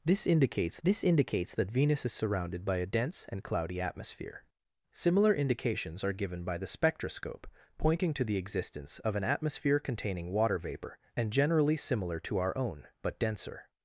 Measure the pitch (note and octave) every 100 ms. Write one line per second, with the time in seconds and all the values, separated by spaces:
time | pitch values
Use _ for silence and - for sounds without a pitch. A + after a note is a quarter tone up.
0 | D3+ G3 - E3 C3+ - E2+ - E3+ G3+
1 | F3 E3 C3 G2+ F2 - G2 A#2+ D3 D3
2 | A#2+ - G#2+ G2 F2 F2 G2 F#2 F2+ A2
3 | C3 - - G2 - F#2 E2+ F2+ F2+ -
4 | A#2 - - - _ _ _ _ _ -
5 | F3 F#3 G#3+ G3 C#3 A#2+ B2 G#2+ E2 D#2+
6 | G2 F#2 F#2+ F2 F2 F2 F#2 - D#3+ -
7 | - - - - - - _ - D#3 E3+
8 | F3 D3 A2+ G2 F#2 F#2+ - D2 C#2 -
9 | A2 G2+ G2 C#3+ D3+ - C#3+ C#3+ - A#2
10 | G#2+ F2+ E2+ G2 A2 F#2 E2 C#2+ - -
11 | _ - A2 A#2+ D3 D#3+ D3 D#3 - A#2
12 | F2 E2 - G2+ F#2 - B2 D2+ - _
13 | F2+ - A2+ G#2+ - - - _